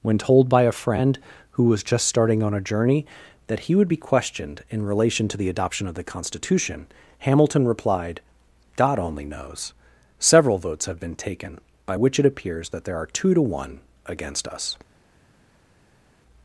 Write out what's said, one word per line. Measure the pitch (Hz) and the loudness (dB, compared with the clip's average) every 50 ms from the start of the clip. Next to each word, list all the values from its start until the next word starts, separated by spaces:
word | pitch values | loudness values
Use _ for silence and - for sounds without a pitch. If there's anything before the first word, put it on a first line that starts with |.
When | - 113 110 | 2 0 0
told | 104 - - 131 131 131 127 | 0 4 6 6 6 8 6
by | 127 123 123 | 4 4 4
a | 117 | 4
friend, | - - - 123 113 127 127 135 131 - - - - - - _ | 0 0 -2 -2 0 2 2 0 0 -2 -8 -20 -20 -20 -20 _
who | _ - 120 | _ 2 4
was | 117 113 101 - | 4 4 2 0
just | - 120 117 - | -2 -2 0 0
starting | - - 120 113 113 110 107 | 0 2 2 2 2 2 0
on | 107 104 104 | 0 0 -2
a | 101 | -4
journey, | 98 - 107 107 117 123 139 151 147 - - - - - - _ _ | -4 -2 -2 0 2 2 2 0 -2 -6 -20 -20 -20 -20 -20 _ _
that | - 110 - | -8 -8 -6
he | - - 170 | -2 0 2
would | 196 208 | 2 4
be | 175 165 | 2 0
questioned | 151 - - 135 127 - - - - 80 73 71 - - _ | -4 0 0 0 0 0 -2 -10 -10 -12 -12 -12 -16 -12 _
in | 117 107 104 | -6 -4 -4
relation | 101 101 104 113 117 - - 110 | -2 0 2 2 2 2 0 -2
to | 104 - | -2 -2
the | 101 101 92 | -2 -4 -4
adoption | 85 101 92 90 - - 101 | -2 -2 -4 -4 -4 -6 -8
of | 92 82 | -8 -8
the | 90 85 | -10 -12
Constitution, | - - 90 85 - - 85 - - 185 185 - - 76 76 76 _ - - - _ _ _ | -10 -12 -10 -10 -10 -10 -10 -2 0 0 0 0 -4 -10 -12 -16 _ -20 -20 -20 _ _ _
Hamilton | - 135 139 147 151 143 - 151 131 | -2 2 4 4 4 4 4 2 2
replied: | 120 113 - - 110 98 90 85 85 82 - _ _ _ _ _ _ _ _ _ _ _ | 2 0 0 0 0 0 0 -2 -8 -10 -12 _ _ _ _ _ _ _ _ _ _ _
"God | - 123 139 139 | 0 2 2 2
only | 113 87 80 78 73 71 | -2 -4 -4 -6 -8 -10
knows! | 73 71 71 69 69 - - - - _ _ _ _ _ _ _ _ _ | -10 -12 -12 -14 -14 -14 -14 -14 -14 _ _ _ _ _ _ _ _ _
Several | _ - - 160 165 151 131 101 | _ 2 6 6 6 6 6 0
votes | 92 87 90 78 - - | 0 -2 -6 -6 -6 -6
have | 95 85 82 | -8 -8 -8
been | - 85 85 | -10 -10 -10
taken, | - - 104 90 - - - 80 - _ _ _ _ _ | -10 -10 -10 -10 -10 -12 -14 -16 -18 _ _ _ _ _
by | - 95 | -6 0
which | 98 117 131 131 - | 2 2 2 4 4
it | 143 | 2
appears | 139 135 - - 92 82 82 82 - | 2 2 0 -10 -8 -8 -8 -10 -10
that | - - - | -12 -10 -8
there | 98 90 | -6 -6
are | 80 80 | -6 -8
two | - - - - 190 185 | -6 -6 -2 0 2 2
to | 170 | 2
one | 147 113 82 69 65 67 67 69 _ _ _ _ _ | 2 0 -2 -6 -8 -10 -14 -18 _ _ _ _ _
against | - 87 - - 73 71 - - | -12 -10 -10 -10 -8 -8 -8 -8
us." | - - - - - - - - _ _ _ _ _ _ _ _ _ _ _ _ _ _ _ _ _ _ _ _ _ _ _ _ _ _ _ _ _ _ _ | -8 -12 -10 -10 -10 -10 -12 -18 _ _ _ _ _ _ _ _ _ _ _ _ _ _ _ _ _ _ _ _ _ _ _ _ _ _ _ _ _ _ _